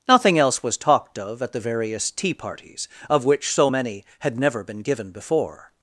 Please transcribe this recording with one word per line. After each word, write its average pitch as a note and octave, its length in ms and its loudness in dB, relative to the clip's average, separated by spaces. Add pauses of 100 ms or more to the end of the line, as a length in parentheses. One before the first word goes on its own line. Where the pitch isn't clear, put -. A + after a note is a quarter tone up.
Nothing A3 320 6
else C3+ 240 2
was A#2 140 -2
talked - 420 2
of G#2+ 220 -8
at B2 100 -6
the B2 80 -6
various A2 520 -4
tea - 220 -4
parties, - 540 -10 (220)
of C#3 160 2
which C#3+ 240 2
so C#3+ 200 4
many B2 380 -4 (160)
had A#2+ 180 -2
never B2 240 0
been G#2 160 -10
given G#2+ 320 -4
before. G2 600 -4 (120)